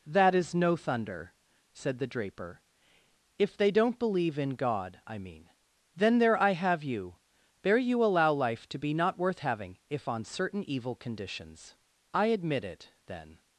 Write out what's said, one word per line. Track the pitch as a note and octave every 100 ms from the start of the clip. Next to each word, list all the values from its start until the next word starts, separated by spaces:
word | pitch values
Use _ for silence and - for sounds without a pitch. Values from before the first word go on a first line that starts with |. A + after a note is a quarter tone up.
"That | - F3 F#3+
is | F#3 E3
no | F3 F3
thunder," | E3+ - B2 G#2+ F2 F2 _ _ _ _
said | - C#3+ B2+
the | C3
draper;" | B2+ G2 - F2 - _ _ _ _ _ _ _ -
if | G3+ -
they | G3+
don't | G3 A#3+ A#3
believe | A#3 F#3 E3+ C#3+
in | C#3
God, | B2+ B2+ G#2+ F#2 F2+ -
I | G#2+
mean." | F#2 D#2+ E2 _ _ _ _ E3+
"Then | G#3+ A#3+
there | A#3 G#3+
I | G3+
have | F3 F#3 F3
you! | D3 A2+ F2+ F2 _ _ _ _
There | F#3 A3+
you | B3 B3
allow | A3 F3+ D#3
life | C#3+ B2 A#2 -
to | C3+
be | D3
not | D#3 F3 F#3
worth | F#3 F3
having, | C#3+ A2 F#2 F2+ _
if | D3 -
on | A2+
certain | G#2+ - F#3 G#3
evil | - C3+ B2 A#2+
conditions." | B2 G#2+ F#2+ - D#2+ D#2+ - _ _ _ _
"I | F3 A3
admit | A3 E3+ C3+
it, | G2 D#2+ - _ -
then." | F2 D#2 D#2+ _